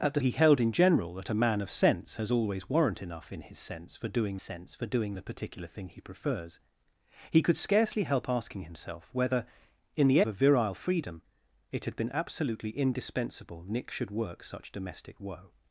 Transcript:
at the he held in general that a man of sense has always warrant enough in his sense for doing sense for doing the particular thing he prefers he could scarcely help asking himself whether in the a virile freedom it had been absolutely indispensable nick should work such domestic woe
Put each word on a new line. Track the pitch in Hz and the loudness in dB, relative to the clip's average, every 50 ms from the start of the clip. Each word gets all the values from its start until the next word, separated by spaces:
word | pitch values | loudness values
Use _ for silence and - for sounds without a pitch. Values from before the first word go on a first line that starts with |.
at | - 143 - | -2 0 0
the | |
he | 143 131 127 | 0 0 0
held | 110 127 160 156 147 127 | 2 6 6 6 8 6
in | 117 113 | 6 2
general | 110 - 175 185 175 120 85 87 87 | 4 4 6 6 6 4 2 -2 -6
that | 117 113 - | -8 -4 -2
a | 110 | 0
man | 107 120 117 107 104 | 2 2 2 2 0
of | 101 - | -2 -4
sense | - - 196 165 110 87 - - - | 0 4 4 4 4 2 -4 -8 -6
has | - 110 101 | -4 0 2
always | 123 120 113 101 98 95 - | 2 2 2 0 -2 -4 -4
warrant | - 135 165 160 113 92 - | 0 2 2 2 2 0 -4
enough | 98 87 85 80 - - | -8 -8 -10 -10 -10 -10
in | 98 82 | -10 -10
his | - - - - | -10 -12 -10 -10
sense | - - 92 82 85 - - | -8 -8 -8 -10 -10 -14 -10
for | - - 107 | -8 -8 -2
doing | - 120 110 101 98 95 | 0 0 0 0 -2 -6
sense | - - 95 85 90 - - | -6 -8 -10 -10 -10 -16 -8
for | - 117 | -8 -4
doing | 107 127 120 107 101 101 | -2 0 0 0 0 -4
the | 98 | -6
particular | - - 113 - 113 98 - 90 87 | -8 -8 -8 -8 -8 -8 -8 -10 -12
thing | 82 - - 95 90 | -10 -8 -10 -10 -10
he | - - _ - | -12 -14 _ -14
prefers | 92 - - 151 127 92 85 85 - - _ _ _ _ _ _ _ _ _ _ _ - - - | -16 -6 -4 -2 -2 -2 -4 -10 -12 -16 _ _ _ _ _ _ _ _ _ _ _ -20 -14 4
he | - 156 | 4 4
could | 139 - 165 | 6 6 2
scarcely | - - - 202 208 226 - - 214 | 2 2 4 4 4 4 4 0 -4
help | 190 120 143 127 - - | 0 0 0 0 0 0
asking | 127 120 110 - - 101 | -2 -2 -2 -4 -8 -10
himself | 85 82 82 - - 85 82 80 - _ | -10 -10 -12 -12 -10 -10 -10 -10 -12 _
whether | - 127 127 123 131 123 117 - _ _ _ _ _ _ _ _ _ | 0 0 2 2 2 -2 -2 -4 _ _ _ _ _ _ _ _ _
in | - 143 135 | 4 6 6
the | 131 160 202 | 6 6 4
a | 113 101 | 2 2
virile | 92 135 143 143 127 113 101 92 | 4 6 6 6 6 4 2 0
freedom | - - - 185 175 139 90 82 82 _ _ _ _ _ _ _ _ _ _ | -2 -2 0 0 0 -2 -4 -10 -12 _ _ _ _ _ _ _ _ _ _
it | - 120 - | -6 -4 -4
had | 123 110 | -4 -4
been | - 113 123 | -2 -4 -2
absolutely | - 147 170 - - - 160 123 110 - - 107 | -2 -4 -6 -6 -4 -2 -2 -2 -2 -4 -6 -6
indispensable | 110 135 139 131 120 123 - - _ 131 120 101 - - - - 85 82 87 | -2 0 0 0 0 0 -6 -4 _ -4 -4 -4 -6 -12 -12 -12 -12 -12 -6
nick | 95 107 123 - - | -4 -4 -4 -4 -6
should | - - 120 95 | -6 -6 -6 -4
work | 101 110 113 87 85 - - | -2 -4 -4 -4 -6 -10 -12
such | - - 95 - - - | -12 -12 -12 -12 -10 -8
domestic | 101 95 92 - - - - - _ | -6 -6 -6 -8 -10 -12 -14 -14 _
woe | 98 101 87 85 92 95 _ _ _ _ | -10 -10 -10 -10 -14 -20 _ _ _ _